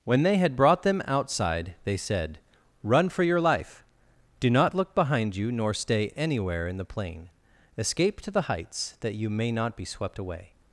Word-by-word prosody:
When 125 +5 +3
they 195 +3 +5
had 175 -7 +2
brought 155 +7 +6
them 195 -2 +1
outside, 95 -11 -1
they 100 - -2
said, 90 -5 -4 0.4
"Run 130 - +4
for 185 +1 -2
your 175 0 +4
life; 165 -2 +1 0.6
do 125 - +3
not 130 +8 +5
look 190 0 -2
behind 125 - +1
you 105 +4 -3
nor 110 -3 -1
stay 105 -1 0
anywhere 100 - -2
in 90 +2 -6
the 95 - -7
plain. 90 -4 -9 0.5
Escape 170 - +1
to 210 - -9
the 200 -1 +1
heights, - - -5
that 110 - -3
you 110 +1 -4
may 110 +3 -1
not 115 0 -2
be 95 - -9
swept - - -8
away!" 90 -1 -10
115 Hz, 190 wpm, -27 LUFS, 100-160 Hz, 0.6 s, brought